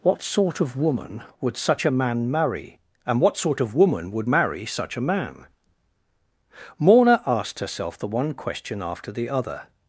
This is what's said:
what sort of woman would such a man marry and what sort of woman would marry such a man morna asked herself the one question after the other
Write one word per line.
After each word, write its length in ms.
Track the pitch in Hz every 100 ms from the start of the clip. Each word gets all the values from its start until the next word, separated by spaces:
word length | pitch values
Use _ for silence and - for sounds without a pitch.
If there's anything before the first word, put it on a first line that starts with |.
what 200 | 180 -
sort 360 | - - 190 -
of 160 | 147
woman 460 | 127 160 127 - 113 - _
would 140 | 127
such 300 | - - 143
a 60 | 151
man 400 | 131 127 120 120
marry 480 | 151 147 87 - - _ _
and 160 | - 120
what 160 | 185 -
sort 240 | 165 139
of 140 | 117
woman 340 | 120 190 95 87
would 180 | 110 110
marry 400 | 156 120 76 110
such 300 | - 82 -
a 60 |
man 460 | 135 196 104 67 - _ _ _ _ _ _ _ _ _ _ - - -
morna 440 | 156 240 240 240 -
asked 340 | 120 - -
herself 380 | 98 - 87 -
the 100 | 101
one 260 | 110 151
question 480 | 143 - 82 - 104
after 300 | 87 85 -
the 160 | 107 117
other 420 | 135 117 71 - _